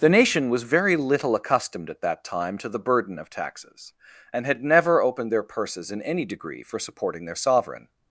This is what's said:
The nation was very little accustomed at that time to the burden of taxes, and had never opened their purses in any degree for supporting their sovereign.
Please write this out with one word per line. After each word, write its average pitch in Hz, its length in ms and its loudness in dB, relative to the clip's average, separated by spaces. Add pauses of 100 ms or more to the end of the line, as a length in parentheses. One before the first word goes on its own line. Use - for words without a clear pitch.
The 151 80 6
nation 180 400 4
was 120 140 0
very 170 320 2
little 135 400 2
accustomed 101 520 -2
at 78 140 -10
that 82 220 -2
time 92 340 -4
to 117 120 -10
the 107 100 -6
burden 101 400 0
of 76 100 -14
taxes, - 640 -12 (400)
and 120 140 -4
had 127 160 -2
never 160 360 6
opened 123 320 0
their 107 120 2
purses 95 480 -6
in 104 100 -8
any 160 240 -4
degree 71 380 -10
for - 160 -8
supporting 85 460 -8
their 85 100 -10
sovereign. 76 520 0 (220)